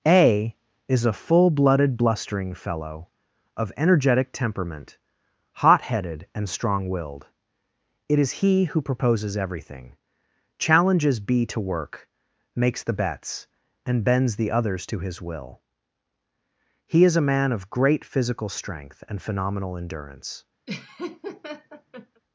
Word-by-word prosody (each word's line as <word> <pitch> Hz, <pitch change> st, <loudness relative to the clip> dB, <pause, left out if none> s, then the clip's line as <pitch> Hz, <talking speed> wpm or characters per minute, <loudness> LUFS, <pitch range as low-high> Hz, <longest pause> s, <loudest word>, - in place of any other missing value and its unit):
A 115 Hz, -, +5 dB, 0.3 s
is 125 Hz, -3 st, +1 dB
a 115 Hz, -, +3 dB
full 175 Hz, -, +4 dB
blooded 140 Hz, -2 st, +4 dB
blustering 105 Hz, -5 st, -1 dB
fellow, 80 Hz, -1 st, -8 dB, 0.5 s
of 110 Hz, -4 st, -4 dB
energetic 140 Hz, -6 st, +3 dB
temperament, 95 Hz, -, -6 dB, 0.6 s
hot -, -, +7 dB
headed 90 Hz, -9 st, -5 dB
and 105 Hz, -2 st, -5 dB
strong 100 Hz, -1 st, -2 dB
willed. 75 Hz, -7 st, -7 dB, 0.8 s
It 150 Hz, -, +2 dB
is 145 Hz, -3 st, +1 dB
he 190 Hz, -1 st, +3 dB
who 160 Hz, -1 st, -1 dB
proposes 120 Hz, -7 st, -1 dB
everything, 75 Hz, -10 st, -8 dB, 0.6 s
challenges 160 Hz, -5 st, +4 dB
B 120 Hz, +4 st, 0 dB
to -, -, -6 dB
work, 90 Hz, -7 st, -6 dB, 0.5 s
makes 125 Hz, 0 st, 0 dB
the 115 Hz, -, -2 dB
bets, 95 Hz, -, -5 dB, 0.4 s
and 125 Hz, -4 st, -1 dB
bends 125 Hz, -3 st, +2 dB
the 110 Hz, -2 st, -2 dB
others 105 Hz, -6 st, -1 dB
to 110 Hz, -, -5 dB
his 90 Hz, 0 st, -8 dB
will. 80 Hz, -7 st, -11 dB, 1.3 s
He 165 Hz, +2 st, +5 dB
is 175 Hz, -2 st, +6 dB
a 150 Hz, -4 st, +3 dB
man 135 Hz, -1 st, +2 dB
of 100 Hz, -5 st, -5 dB
great 135 Hz, +5 st, +2 dB
physical 125 Hz, -5 st, -3 dB
strength 75 Hz, -7 st, -10 dB
and 100 Hz, -3 st, -7 dB
phenomenal 95 Hz, -2 st, -5 dB
endurance. 75 Hz, -6 st, -11 dB
110 Hz, 125 wpm, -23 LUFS, 90-135 Hz, 1.3 s, hot